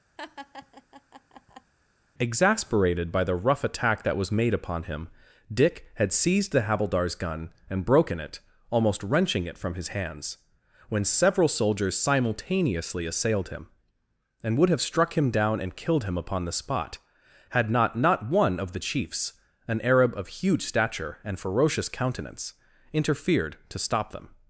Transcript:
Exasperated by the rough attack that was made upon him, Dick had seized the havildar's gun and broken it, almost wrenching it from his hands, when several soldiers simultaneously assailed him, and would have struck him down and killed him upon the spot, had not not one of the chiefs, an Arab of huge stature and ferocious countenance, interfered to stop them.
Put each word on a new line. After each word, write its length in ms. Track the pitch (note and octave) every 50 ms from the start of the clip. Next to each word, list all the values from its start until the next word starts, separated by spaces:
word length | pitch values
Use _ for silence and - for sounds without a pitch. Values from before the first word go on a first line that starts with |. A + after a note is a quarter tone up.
| _ _ _ - D4+ - _ C#4+ C4+ _ _ C#4 C4 _ _ C#4 _ _ - C#4 _ _ - C4+ _ _ _ C4+ _ _ - - _ _ _ _ _ _ _ _ _ _ _ -
Exasperated 920 | B2 A#2 A#2 - B2 F#3+ A3 G#3+ - - - G#2 F#2+ F2+ F2 E2+ E2+ E2+
by 120 | E2+ F#2+ F#2
the 120 | F#2 F#2
rough 280 | F2 F#2 B2 C#3 - -
attack 400 | - - - - A#2 A2 - -
that 140 | G#2+ C#2+
was 140 | F2+ G2 F2+
made 240 | G#2 G#2+ A#2 A#2+ G#2
upon 300 | F2 - - F2 E2+ E2
him, 240 | - D#2 D2 E2 - - - - - _ _ _ - G#2+
Dick 360 | A2 C#3 F3 - - - - -
had 160 | - G#2+ G2
seized 400 | - - - E3+ F#3 G3+ G3 -
the 120 | - C3+ G#2
havildar's 520 | G#2 G#2+ G2 G#2+ F#2 F#2+ F2+ F2+ F2 -
gun 380 | - F#2+ E2+ D#2+ D#2+ E2 D#2+ - _ _ -
and 160 | F#2+ F#2+ F2
broken 340 | A2 B2+ D#3 D#3+ - F#2+ E2
it, 200 | D2+ D2+ - - _ _ _ _ _ -
almost 320 | A#2 A#2 A2+ G#2+ F#2+ - -
wrenching 420 | G2 B2 E3 F#3+ - - G2 F2
it 140 | E2+ - -
from 160 | - F#2 E2+
his 140 | F2+ E2 -
hands, 500 | - G#2 F#2 D#2+ D2+ D2 D2 - - _ _ _ _ _ _ _ _ _ - -
when 160 | A2 G#2 G2+
several 440 | - - - F3 G3 F#3+ G3 F3 D3
soldiers 480 | - - A2+ G#2 G#2+ G2 G2+ F#2 -
simultaneously 1080 | - - C#3+ C#3 C3+ B2 A2+ G#2+ - - - F#3 F#3+ F3 C3+ F2+ E2 - - - F2+ E2
assailed 440 | E2 - - - A2+ A2 G2 F#2 -
him, 200 | - D2 D#2 - _ _ _ _ _ _ _ _ _ _ _ _ _ _ -
and 140 | A2+ A2+
would 140 | C3 F3+ F3+
have 100 | F3+ -
struck 360 | - - - E3 E3 - -
him 120 | E3 D3 B2+
down 300 | G#2+ G#2+ G#2+ G#2+ A2 G2+
and 160 | F#2 F#2 -
killed 280 | - - - E3 D3+ G#2+
him 120 | G2 F2
upon 280 | F2 E2 - G2 F#2 F2+
the 80 | E2+ -
spot, 460 | - - - C#3 G#2+ D2+ - - - _ _ _ _ _ _ _ - _ _
had 200 | - B2 A2+ G#2+
not 280 | A2+ B2 A2+ - -
not 280 | A2+ C3 E3+ F#3 - G#2
one 340 | A2+ D#3+ G3+ F#3 A2+ F#2 E2+
of 120 | G2 F2+
the 80 | F2+ F#2
chiefs, 540 | - - - C#3 F2+ - - - - - - _ _ _ _ _ _
an 140 | - A#2 A2+
Arab 340 | - B2 C3 B2+ B2+ A#2+ -
of 120 | G2+ F#2
huge 340 | - - - - F#3+ F3 B2
stature 580 | - - - A#2 A2 A2+ - - D#2+ D2+ - - -
and 140 | G#2 F#2+
ferocious 520 | - - G2 F#2+ F#2+ C3 D#3 - A2 F#2 -
countenance, 640 | - - B2 B2+ A#2+ - D#2 A#1 - - - - - _ _ _ _ _ _ - -
interfered 640 | D#3 D3+ - D3 - - - E3+ A2+ D#2+ D2+ D2+ - _
to 120 | _ - F#2+
stop 320 | - - A#2+ A2 G#2+ -
them. 180 | - - - - - _ _